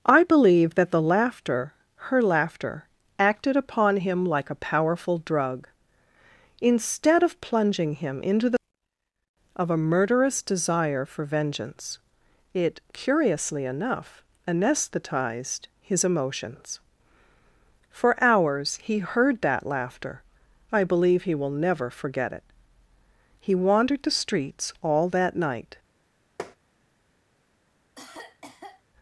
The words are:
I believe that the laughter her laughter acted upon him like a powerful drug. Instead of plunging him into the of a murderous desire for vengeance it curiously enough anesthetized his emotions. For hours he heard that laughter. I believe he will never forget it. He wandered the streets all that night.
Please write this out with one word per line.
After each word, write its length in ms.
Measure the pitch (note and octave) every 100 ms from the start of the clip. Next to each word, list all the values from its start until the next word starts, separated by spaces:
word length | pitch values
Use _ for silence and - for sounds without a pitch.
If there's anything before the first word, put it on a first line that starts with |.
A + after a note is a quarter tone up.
I 180 | - C#4+
believe 500 | F4 D#4+ A3 F3 E3
that 160 | - F3+
the 100 | E3
laughter 720 | D#3+ F#3+ A#3+ - - B2 C#3 _ _
her 280 | _ - C4
laughter 640 | G#3+ D#3+ D#3+ - C3 - _ _ _ -
acted 360 | G3 G#3+ C#4
upon 420 | C4+ C4 - G#3 G3
him 280 | F#3 F3+
like 240 | F3+ D3 -
a 60 |
powerful 640 | D3 - D#3 D#3+ E3+ - F3
drug. 480 | D#3+ D#3 C3 B2+ - _ _ _ _ _ _ _ _ _
Instead 640 | A#3+ A#3+ - - D4+ E4+
of 180 | E4+ -
plunging 540 | - A3 G#3 F#3 D#3
him 280 | D3+ D3+ C3+
into 260 | F#3 G#3+ A#3+
the 80 | A#3+ _ _ _ _ _ _ _ _ _
of 140 | - E3+
a 80 | E3
murderous 640 | D#3+ F3 G3 B3 C4+ B3+
desire 640 | - F#3+ - E3+ D#3 C3+
for 180 | C#3 -
vengeance 760 | C#3+ D3+ D3+ C#3 A2+ - - - _ _ _ _ _
it 280 | F#3+ E3+ - _
curiously 720 | - - D4 C4 D3 - D3
enough 600 | C3 C3+ A#3+ A3 - - _ _ -
anesthetized 1200 | E3+ G#3+ D4+ - E3+ - C#3+ B2+ A#2 C3 - - _
his 220 | _ F#3
emotions. 760 | F3+ E3+ C3+ - - C3+ - - _ _ _ _ _ _ _ _ _ _ _
For 300 | - A#3+ -
hours 560 | B3 G#3+ D#3 C#3 D3 -
he 180 | - G#3+
heard 420 | F3 A#3+ C4+ A#3
that 260 | D#3 C3 -
laughter. 560 | C#3 B2+ - C3+ C3 _ _ _ _ _
I 120 | G#3+
believe 400 | F#3 F3 F3+ F3+
he 120 | F#3
will 160 | D3+ C#3
never 400 | C#3+ E3+ E3 B2
forget 420 | - D3 C3 A#2+
it. 100 | - _ _ _ _ _ _ _ _ _ _
He 140 | -
wandered 480 | F3+ F#3+ G#3 B3+ C#4+
the 100 | D#4
streets 640 | - - F#3+ C#3 - - -
all 280 | E3 D3+ F3+
that 260 | F#3 F3+
night. 420 | - D#3 A#2 - - _ _ _ _ _ - - _ _ _ _ _ _ _ _ _ _ _ _ _ _ - - - - _ C#4+ - G4 - _ _